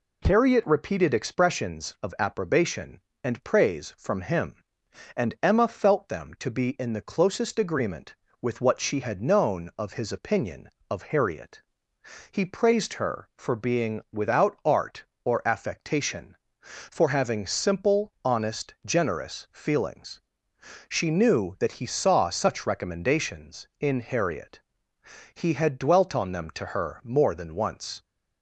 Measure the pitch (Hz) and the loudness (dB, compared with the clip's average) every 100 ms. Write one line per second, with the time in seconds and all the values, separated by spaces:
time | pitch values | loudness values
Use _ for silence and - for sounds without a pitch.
0 | _ _ - 202 262 247 156 147 - 196 | _ _ 4 6 6 4 4 0 2 2
1 | 170 113 - - 180 - 98 80 - - | 4 2 0 2 2 2 -6 -6 -12 -10
2 | 98 - 101 - 90 143 170 - 69 - | -10 -2 -4 -2 2 2 2 -4 -12 -18
3 | _ _ 127 117 - 214 131 82 73 - | _ _ -6 -6 2 4 4 2 -10 -14
4 | - 101 90 160 90 - _ _ _ - | -6 -6 -2 -2 -2 -10 _ _ _ -20
5 | - - 120 - 170 226 226 - 202 202 | -12 -4 -4 0 2 4 2 2 2 2
6 | _ 87 73 - 135 113 127 - 120 107 | _ -8 -8 -8 -6 -2 -2 -2 -4 -4
7 | - - 190 - 233 - 185 151 110 85 | -4 2 2 2 -4 -2 -2 -2 -2 -4
8 | - - _ _ 120 - 123 - - 139 | -12 -20 _ _ -6 0 0 2 -2 -4
9 | 123 95 123 202 139 92 85 - 104 - | -6 -4 2 2 2 -2 -8 -8 -8 -6
10 | 107 98 - 208 107 69 - _ _ 101 | -8 -8 -2 -2 -2 -10 -18 _ _ -8
11 | - 151 110 78 - - _ _ _ _ | -2 0 0 -2 -14 -20 _ _ _ _
12 | - - - - 185 - 233 233 - - | -20 -20 -6 -4 -4 2 2 2 -2 -4
13 | 95 - - _ - 117 123 123 113 110 | -4 -4 -12 _ -4 -2 0 0 0 -4
14 | - 107 104 127 143 - 156 117 - - | -8 -4 0 2 2 0 2 2 0 -12
15 | - _ 123 117 113 107 104 90 - 151 | -20 _ -2 0 0 -2 -4 -10 -4 -4
16 | - 90 90 _ _ _ - - - - | -2 -8 -14 _ _ _ -20 -20 -18 2
17 | 156 139 120 110 95 - 208 196 202 202 | 2 2 0 -2 -4 -2 0 2 2 2
18 | 208 _ 131 117 107 110 - _ - 165 | 0 _ 0 0 0 -6 -14 _ -2 0
19 | 147 82 65 - - - - 147 85 - | 2 -2 -6 -12 -16 -8 -2 0 -2 -8
20 | - - _ _ _ _ - - - - | -20 -20 _ _ _ _ -20 -20 -8 -4
21 | 165 160 233 143 92 - 117 - 120 - | 0 2 4 4 0 -2 -4 -2 -8 0
22 | 196 165 87 - - - - 101 90 85 | 2 4 2 0 -2 0 -4 -4 -4 -2
23 | 92 156 - 82 76 - - _ 147 131 | 0 0 -2 -8 -18 -20 -20 _ -2 -2
24 | 110 123 92 73 - - _ _ _ _ | -2 -2 -2 -4 -14 -20 _ _ _ _
25 | - - - - 170 139 160 131 135 180 | -20 -20 -20 -4 -2 0 0 0 4 4
26 | 185 131 92 90 80 - 95 104 82 - | 4 0 -2 -6 -8 -10 -6 -4 -4 -6
27 | 117 135 127 85 82 82 104 - - - | -2 2 2 0 -8 -4 -4 -4 -12 -14
28 | _ _ _ _ | _ _ _ _